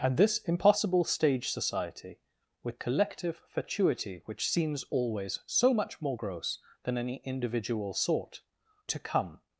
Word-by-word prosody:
And 130 -1 +2
this 210 +4 +6
impossible 185 +1 +4
Stage 140 -6 +2
Society, - - -3 0.5
with 120 -1 -6
collective 170 +4 -1
fatuity 100 - -1
which 110 - -2
seems 155 -5 0
always 110 -6 -1
so 255 +2 +5
much 210 -3 -1
more 140 -4 -2
gross 100 -8 -4 0.2
than 125 0 -1
any 125 +2 -3
individual 120 -5 -2
sort," - - 0 0.4
to - - -1
come - - -2
130 Hz, 130 wpm, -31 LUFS, 115-175 Hz, 0.5 s, this